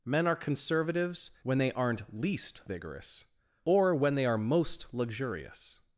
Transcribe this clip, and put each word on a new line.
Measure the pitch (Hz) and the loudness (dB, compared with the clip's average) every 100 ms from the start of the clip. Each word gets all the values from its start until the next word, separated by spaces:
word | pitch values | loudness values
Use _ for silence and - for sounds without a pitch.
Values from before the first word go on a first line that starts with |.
Men | 120 147 170 | 0 2 2
are | |
conservatives | 170 - 139 - 160 160 170 180 175 - - | 0 0 0 2 2 2 0 -2 -2 -6 -6
when | 123 131 | 0 2
they | 131 | 2
aren't | - 123 110 104 107 | 2 0 0 -6 -4
least | 165 190 - - | -2 -2 -6 -10
vigorous, | - 90 82 69 - - - _ _ _ | -10 -8 -8 -12 -12 -14 -16 _ _ _
or | - 196 190 | 2 4 4
when | 156 143 | 4 2
they | 139 | 2
are | 127 113 | 2 2
most | 110 165 156 - - | 2 2 2 -4 -8
luxurious. | 123 120 110 131 87 65 - - - _ | -4 -4 -2 -6 -6 -10 -16 -16 -16 _